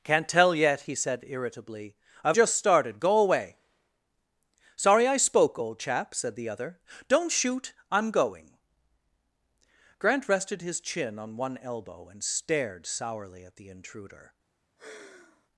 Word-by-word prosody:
"Can't 155 +1 +2
tell 175 +1 +6
yet," 150 -2 +3
he 145 -1 -9
said 125 -1 -3
irritably. 115 -5 -10 0.3
"I've 155 - +2
just 230 +4 +5
started. 130 - +3
Go 210 - +3
away." 205 -3 +2 1.2
"Sorry 210 +5 +5
I 270 +1 +2
spoke, 425 - +4
old 110 0 -7
chap," - - -4
said - - -4
the 115 -2 -8
other. 140 +11 -10 0.3
"Don't 320 +6 +3
shoot; 255 -2 -1 0.2
I'm 210 +3 +1
going." - - -2 1.4
Grant 275 -5 +1
rested 195 -1 -1
his 175 -1 -5
chin 115 -11 -6
on 110 +1 -13
one 130 +1 -6
elbow 115 -8 -12
and 100 +3 -13
stared 115 - -3
sourly 105 -7 -8
at 90 - -25
the 100 -2 -22
intruder. 95 +2 -19
140 Hz, 140 wpm, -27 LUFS, -, 1.4 s, tell